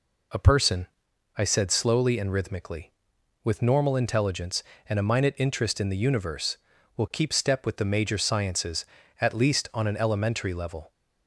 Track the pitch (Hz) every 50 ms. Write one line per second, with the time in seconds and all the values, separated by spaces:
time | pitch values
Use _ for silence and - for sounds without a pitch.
0 | _ _ _ _ _ _ - 110 - - 139 139 - - 95 90 87 _ _ _
1 | _ _ _ _ _ _ _ - 104 - - 113 101 90 - - - 117 117 123
2 | 127 127 123 104 101 98 92 98 92 - 95 87 _ - 87 78 82 _ _ _
3 | _ _ _ _ _ _ _ _ _ 117 104 - 120 117 131 147 143 143 131 131
4 | 123 - - 110 104 98 90 - 87 90 - - - - - - _ - 107 104
5 | 98 104 117 127 139 143 - - 131 135 - - 117 104 - - 101 98 95 95
6 | 110 135 139 110 90 85 76 71 - - - _ _ _ _ _ _ _ _ -
7 | 113 - - - 160 143 - - - - 135 - - 113 - - 104 98 104 107
8 | 107 98 107 95 - - 113 107 101 95 90 - - 87 82 - - _ - -
9 | _ _ _ _ 117 120 - 110 123 147 135 - - - - 117 107 104 101 95
10 | 113 113 107 101 104 113 117 - - 98 87 87 87 82 - 80 76 - _ _
11 | _ _ _ _ _